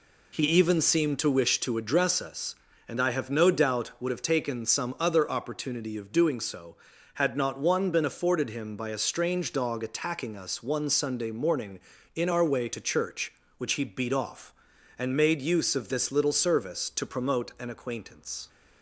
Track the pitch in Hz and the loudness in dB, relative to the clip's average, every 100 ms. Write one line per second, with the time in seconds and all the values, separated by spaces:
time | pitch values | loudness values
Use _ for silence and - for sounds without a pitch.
0 | _ _ _ - 151 170 165 170 147 165 | _ _ _ -2 4 6 6 4 2 2
1 | 151 139 151 131 123 - - 113 107 156 | 0 2 2 4 2 0 0 -2 2 2
2 | 180 - 85 - - - _ _ - 117 | 4 0 -4 -10 -10 -12 _ _ -8 -2
3 | 127 123 127 143 180 147 143 123 113 - | 0 0 -2 4 4 6 2 2 -4 -6
4 | 127 123 - 160 147 123 113 - 123 131 | -4 -4 0 0 0 -4 -2 0 -2 -2
5 | 170 160 147 127 - 117 139 123 110 107 | 2 2 2 -2 -4 -8 -6 -6 -6 -8
6 | 101 165 170 123 - 92 85 - - - | -2 2 4 2 -6 -8 -14 -20 -20 -20
7 | - - 139 123 135 131 151 185 196 165 | -20 -2 0 2 -2 2 2 2 2 2
8 | 147 - 175 175 131 113 107 104 110 110 | 0 0 0 2 0 -4 -8 -6 -6 -2
9 | - - 170 180 160 139 123 117 110 - | -2 0 0 0 -2 -2 0 -2 -6 -6
10 | 175 170 120 101 92 - 117 151 147 - | -6 -6 -6 -8 -8 -8 -2 -2 0 0
11 | 139 127 113 110 151 147 104 95 - - | 0 -2 -4 -2 0 0 -4 -12 -18 -20
12 | _ - 175 175 170 131 120 113 - 156 | _ -4 0 2 4 2 0 -4 0 0
13 | 95 - - _ _ _ 120 - 123 98 | 0 -4 -8 _ _ _ -4 -2 -2 -2
14 | 123 135 101 - - _ _ _ - - | 0 0 -2 -8 -20 _ _ _ -20 -6
15 | 131 135 156 160 135 175 - 135 107 127 | -2 4 4 4 2 2 2 -2 -2 -2
16 | - 139 147 143 180 156 95 87 - - | 0 2 2 2 2 2 0 -8 -6 -4
17 | 131 131 127 131 113 - 120 117 - 117 | -4 -4 0 -2 -2 -8 -10 -8 -8 -8
18 | 95 - - - - _ _ _ | -10 -16 -12 -12 -12 _ _ _